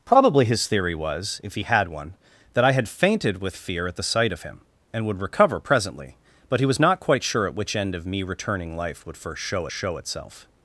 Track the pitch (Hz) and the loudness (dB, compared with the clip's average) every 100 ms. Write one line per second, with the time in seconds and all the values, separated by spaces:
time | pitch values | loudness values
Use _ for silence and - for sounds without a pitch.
0 | - 262 262 139 113 113 - 104 90 80 | 6 6 8 6 4 2 0 0 0 -2
1 | 78 76 101 - 104 104 98 113 92 76 | -4 -4 -6 -8 -8 -8 2 2 2 -6
2 | 76 92 _ _ _ - 127 135 113 - | -12 -16 _ _ _ 2 4 4 -2 0
3 | 185 214 117 92 95 - - 87 90 87 | 2 2 -2 -2 -6 -8 -8 -4 -4 -4
4 | - 113 113 87 73 50 _ _ _ 117 | -2 0 0 -2 -10 -16 _ _ _ -6
5 | 110 92 95 - 202 90 - 131 101 69 | -4 -4 -6 4 4 4 2 2 2 -10
6 | 67 - _ _ _ 127 135 127 160 185 | -16 -18 _ _ _ 0 2 4 4 4
7 | - 131 - 120 95 76 101 110 98 90 | 2 2 2 0 -2 -2 -4 -2 -2 -4
8 | 87 98 92 92 - 98 85 82 85 73 | -4 -4 -4 -6 -4 -4 -4 -4 -6 -6
9 | - - 82 78 - 98 76 - 98 78 | -14 -12 -10 -8 -6 -4 -4 -6 -6 -6
10 | - 78 52 - - _ | -8 -10 -10 -20 -20 _